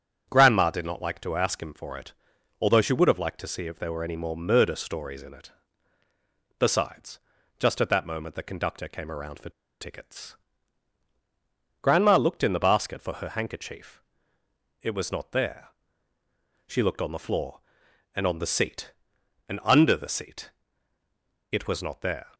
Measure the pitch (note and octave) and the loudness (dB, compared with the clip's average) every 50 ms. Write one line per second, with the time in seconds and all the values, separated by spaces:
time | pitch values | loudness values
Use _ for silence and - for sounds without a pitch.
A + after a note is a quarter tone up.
0 | _ _ _ _ _ _ - C3 C3+ C3 A2+ G2 F2 E2+ E2+ F2+ E2 E2+ E2+ - | _ _ _ _ _ _ 6 8 8 8 8 6 2 2 0 -2 -6 -6 -6 -4
1 | F2 E2+ F2 - - F#2 E2 E2+ F#2 F#2+ - - - D#2 D2+ - - D2 C2+ C2+ | -6 -6 -6 -6 -6 -4 0 0 0 -2 -2 -6 -8 -12 -12 -12 -12 -10 -10 -12
2 | - - _ _ _ _ _ _ _ _ _ _ A2 G#2 A2+ A2+ G#2 - C3 C3 | -12 -16 _ _ _ _ _ _ _ _ _ _ 2 6 6 6 6 4 2 4
3 | F3 D3+ A2 F2+ F2+ D#2+ - - - - - - F2 E2 E2 _ F2 E2+ E2 E2 | 4 4 4 2 -2 -6 -6 -8 -12 -10 -8 -8 -8 -8 -8 _ -6 -6 -4 -4
4 | E2 E2 E2 E2 E2+ E2 E2 E2 E2+ F2+ A2+ B2 A2 F2 D#2 - - - - D#2+ | -4 -4 -4 -4 -4 -6 -6 -6 0 2 4 4 4 4 0 -8 -6 -6 -6 -6
5 | D2 C#2 C#2 C2+ C#2 C2+ C#2 C#2 - - _ _ _ _ _ _ _ _ _ _ | -6 -8 -10 -12 -14 -16 -18 -18 -20 -20 _ _ _ _ _ _ _ _ _ _
6 | _ _ _ _ _ _ _ _ _ _ _ _ B2 A#2 - - E2 - - - | _ _ _ _ _ _ _ _ _ _ _ _ 0 2 2 0 -2 -2 -8 -20
7 | _ - - - _ _ _ _ _ _ _ _ - A#2 - - A#2+ - G2+ F#2+ | _ -20 -20 -20 _ _ _ _ _ _ _ _ 0 0 0 0 0 0 0 0
8 | D#2+ E2 E2 D#2+ D#2 D#2+ - - - - G2 F2 F2 E2+ - - - D2+ - - | 0 -4 -8 -6 -8 -8 -10 -10 -10 -8 -6 -4 -4 -4 -4 -6 -14 -10 -10 -10
9 | D#2 D#2 D#2 D2 D2 D2 D2 D#2 - - _ _ _ _ _ _ - - - - | -8 -8 -8 -8 -8 -10 -12 -12 -14 -16 _ _ _ _ _ _ -16 -14 -14 -18
10 | - _ - - - - - _ _ _ _ _ _ _ _ _ _ _ _ _ | -20 _ -18 -18 -16 -18 -18 _ _ _ _ _ _ _ _ _ _ _ _ _
11 | _ _ _ _ _ _ _ _ _ _ _ _ _ _ _ _ - C3+ D3 F3 | _ _ _ _ _ _ _ _ _ _ _ _ _ _ _ _ 2 2 4 6
12 | G#3 G#3 G3 F3+ F3+ D3 - _ - A2 F#2 E2+ - F#2 G#2 G#2+ - - - - | 6 6 6 6 4 2 0 _ 0 0 2 4 4 4 4 4 2 -4 -10 -10
13 | - - - - G2 E2 - A2 A2+ G#2+ - - - - - - - - - _ | -8 -10 -8 -8 -10 -8 -6 -6 -6 -6 -8 -10 -10 -14 -14 -14 -16 -20 -20 _
14 | _ _ _ _ _ _ _ _ _ _ _ _ _ _ _ _ - A2+ G#2+ G2 | _ _ _ _ _ _ _ _ _ _ _ _ _ _ _ _ -6 -4 -2 -2
15 | F2+ - - D#2+ - _ - C3 B2 D2 - - - - _ _ _ _ _ _ | -4 -4 -4 -6 -6 _ -2 -2 -2 -2 -6 -12 -20 -20 _ _ _ _ _ _
16 | _ _ _ _ _ _ _ _ _ _ _ _ _ _ - B2+ A2 F#2+ - - | _ _ _ _ _ _ _ _ _ _ _ _ _ _ -2 0 0 0 0 -2
17 | F2+ D2+ D#2+ - - - G#2 E2 C#2+ C2+ - - _ _ _ _ _ _ _ _ | -6 -6 -6 -8 -4 -2 -2 -2 -2 -4 -12 -18 _ _ _ _ _ _ _ _
18 | _ _ _ G2 G2 F#2 E2 D#2+ E2 - - - F#2 D2 - - - - _ _ | _ _ _ 0 0 0 0 0 -4 -4 0 -2 -2 -2 -4 -16 -16 -16 _ _
19 | _ _ _ _ _ _ _ _ _ - G2+ G2+ - G#2 B2 C#3+ D#3 B2+ F#2+ D2+ | _ _ _ _ _ _ _ _ _ -10 -10 -4 2 6 6 8 8 6 4 2
20 | F2 - - - - - - - - - _ _ _ _ _ _ _ _ _ _ | 0 -8 -8 -8 -8 -10 -16 -18 -18 -18 _ _ _ _ _ _ _ _ _ _
21 | _ _ _ _ _ _ _ _ _ _ - G#2 - - F#2 - F2+ D#2 - _ | _ _ _ _ _ _ _ _ _ _ -6 -4 -2 -4 -4 -4 -4 -8 -8 _
22 | - F#2 E2 C2 - - _ | -4 -4 -4 -4 -8 -18 _